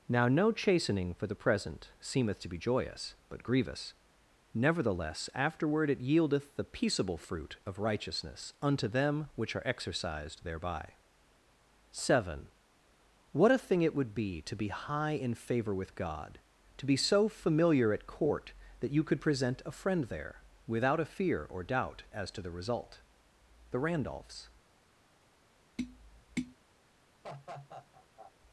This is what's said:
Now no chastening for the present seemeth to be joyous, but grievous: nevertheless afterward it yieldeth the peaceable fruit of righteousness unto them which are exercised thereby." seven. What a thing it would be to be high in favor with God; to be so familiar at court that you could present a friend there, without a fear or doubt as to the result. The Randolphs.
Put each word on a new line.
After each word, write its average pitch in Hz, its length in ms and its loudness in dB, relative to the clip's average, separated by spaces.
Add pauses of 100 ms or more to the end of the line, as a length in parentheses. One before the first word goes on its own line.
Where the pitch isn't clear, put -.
Now 120 180 6
no 170 240 6
chastening 101 600 2
for 104 140 -4
the 98 80 -4
present 98 640 0
seemeth 117 400 0
to - 80 -10
be 87 100 -6
joyous, - 560 -2 (160)
but - 140 -12
grievous: 107 500 0 (580)
nevertheless 113 840 0
afterward 151 560 0
it 131 80 0
yieldeth 143 560 2
the 104 80 -4
peaceable 98 540 -2
fruit 78 400 -8 (100)
of 95 100 -8
righteousness 101 760 -4 (120)
unto 143 240 2
them 147 480 0
which 113 200 -4
are 98 80 -2
exercised 80 800 -6
thereby." 82 520 -6 (960)
seven. 90 580 0 (840)
What 190 200 6
a 262 80 4
thing 180 240 2
it 160 100 2
would 120 220 -2
be 95 260 -2
to - 140 -8
be 104 140 -4
high 151 480 -4
in 120 180 -2
favor 110 400 -2
with 95 180 -6
God; 78 460 -6 (380)
to 131 100 -6
be 139 80 6
so 202 340 4
familiar 151 640 4
at - 140 -4
court - 460 -2 (260)
that 117 100 -2
you 151 140 4
could 143 180 0
present 127 460 0
a 147 80 -8
friend 185 320 0
there, - 400 -10 (200)
without 131 360 2
a 151 40 0
fear 131 380 -2
or 90 220 -10
doubt 113 380 -4 (100)
as 101 180 -6
to - 100 -10
the 87 100 -8
result. 92 500 -6 (680)
The 123 80 -2
Randolphs. 147 720 -4 (4000)